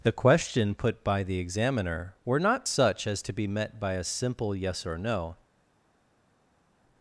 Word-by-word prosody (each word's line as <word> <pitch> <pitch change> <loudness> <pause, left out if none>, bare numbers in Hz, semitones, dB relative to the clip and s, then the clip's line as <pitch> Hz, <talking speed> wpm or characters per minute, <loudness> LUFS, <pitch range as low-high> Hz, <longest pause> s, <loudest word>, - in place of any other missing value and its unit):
The 115 - +5
question 125 -5 +4
put 115 +1 -2
by 100 -1 +1
the 95 -1 -4
examiner 90 -2 -2
were 125 +4 +2
not 225 +8 +3
such 135 -4 +3
as 100 -5 -2
to - - -6
be 110 -2 -3
met 110 +2 -4
by 100 -2 -2
a 90 -1 -3
simple 115 +3 -2
'yes' 95 -1 -4
or 80 -2 -5
'no.' 90 -6 -3
105 Hz, 165 wpm, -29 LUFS, 95-120 Hz, -, The